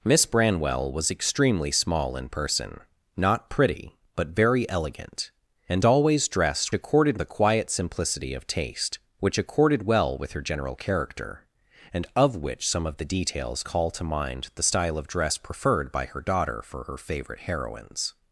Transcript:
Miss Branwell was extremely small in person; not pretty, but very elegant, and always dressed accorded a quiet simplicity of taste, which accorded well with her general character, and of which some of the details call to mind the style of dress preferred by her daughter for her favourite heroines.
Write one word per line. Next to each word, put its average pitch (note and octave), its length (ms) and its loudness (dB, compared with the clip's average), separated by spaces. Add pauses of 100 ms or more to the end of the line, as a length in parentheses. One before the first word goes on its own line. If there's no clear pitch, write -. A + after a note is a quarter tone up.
Miss C#3 220 6
Branwell D2+ 640 2
was D#2 200 -2
extremely G2 580 2
small C#2+ 480 0
in B1+ 100 -8
person; A#1 520 -4 (360)
not G2 360 2
pretty, - 480 0 (160)
but E2 200 -2
very A#2 320 4
elegant, - 640 -6 (400)
and F#2 160 2
always D3 420 6
dressed D#2 460 0
accorded D3 480 2
a D2+ 100 -4
quiet G#2+ 380 2
simplicity D2+ 640 -4
of C2 120 -8
taste, - 540 -6 (200)
which G2 180 0
accorded C#3+ 480 2
well F#2 320 2
with C#2 160 -8
her D#2 80 -6
general C#2 340 -4
character, C2 680 -4 (480)
and F2 120 -2 (120)
of C3 180 4
which C#2+ 320 -6
some E2 180 -2
of D2+ 120 -6
the D#2+ 80 -6
details D2 580 -4
call E2+ 280 -2
to - 120 -8
mind C#2+ 520 -4
the - 120 0
style E2+ 300 0
of D2 100 -6
dress D#2+ 300 -2
preferred E2 520 -2
by C2 160 -4
her C#2 140 -10
daughter D2 420 -2
for - 260 -12
her C2+ 100 -10
favourite - 460 -8
heroines. A1+ 720 -6 (180)